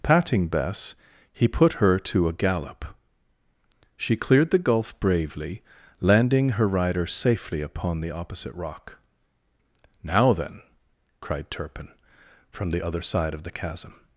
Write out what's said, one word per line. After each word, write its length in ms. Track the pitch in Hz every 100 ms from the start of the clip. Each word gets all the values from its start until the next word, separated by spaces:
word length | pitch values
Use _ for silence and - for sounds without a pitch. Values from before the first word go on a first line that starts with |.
Patting 440 | - 165 175 107 85
Bess, 480 | 80 69 98 - - _ _ _
he 160 | - 117
put 260 | - 165
her 260 | - 101 92
to 280 | - 98 82
a 60 |
gallop. 540 | 82 92 90 69 - - - _ _ _ _ _ _ _ _ _ _
She 180 | - 113
cleared 360 | - 135 160
the 60 | 185
gulf 400 | 175 113 113 -
bravely, 640 | 95 87 78 73 76 101 _ - - _
landing 500 | 90 104 120 131 135
her 180 | 107 104
rider 380 | 95 90 87 85
safely 560 | - 127 117 - 78
upon 380 | 73 - 90 82
the 120 | 82
opposite 420 | 80 85 87 -
rock. 440 | 87 82 76 - - _ _ _ _ _ _ _ _ _ _
"Now 320 | 80 92 127
then," 280 | 87 76 - _ _ _ _ _ _
cried 300 | - 73 73
Turpin, 400 | - 78 - 73 _ _ _ - _ _
from 200 | - 92
the 120 | 85
other 180 | 85 85
side 320 | - 90 80
of 80 | 78
the 80 | 82
chasm. 500 | - 73 73 - - _